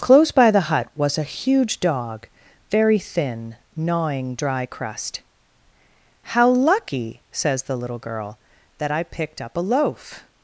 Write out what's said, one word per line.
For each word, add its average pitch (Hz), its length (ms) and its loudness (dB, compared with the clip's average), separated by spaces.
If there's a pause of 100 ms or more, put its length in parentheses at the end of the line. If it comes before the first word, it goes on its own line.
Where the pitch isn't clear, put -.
Close 302 300 6
by 240 180 6
the 202 120 4
hut 147 340 0
was 147 240 0
a 156 40 -2
huge 262 560 0
dog, 120 460 -2 (460)
very 220 260 4
thin, 113 580 -4 (200)
gnawing 156 580 -2
dry 131 320 -4
crust. - 560 -10 (1000)
"How 240 260 2
lucky," 247 840 0
says 135 320 -2
the 131 140 -4
little 120 200 -6
girl, 110 400 -8 (400)
"that 147 140 -4
I 156 120 -2
picked - 380 -8
up 117 160 -8
a 175 60 -2
loaf!" 208 640 -2 (180)